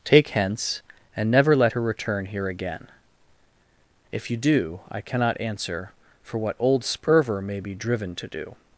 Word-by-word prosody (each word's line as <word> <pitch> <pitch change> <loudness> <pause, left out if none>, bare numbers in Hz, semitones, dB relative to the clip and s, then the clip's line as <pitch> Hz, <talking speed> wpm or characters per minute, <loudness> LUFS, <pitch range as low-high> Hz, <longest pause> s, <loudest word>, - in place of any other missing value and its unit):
take 150 +1 +8
hence, 105 +3 -1 0.3
and 110 +1 -1
never 140 +5 +7
let 120 -4 +5
her 120 - -3
return 110 -3 -2
here 100 0 -5
again; 90 -2 -7 1.3
if - - -6
you 120 - -1
do 115 - +1
I - - -6
cannot 120 -2 -1
answer 100 -5 -5 0.3
for 115 - -6
what 110 -1 -3
old 130 0 +3
Sperver 140 -10 +3
may 100 0 -6
be 100 0 -9
driven 105 -3 -3
to - - -8
do!" - - -10
110 Hz, 165 wpm, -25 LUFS, 100-125 Hz, 1.3 s, take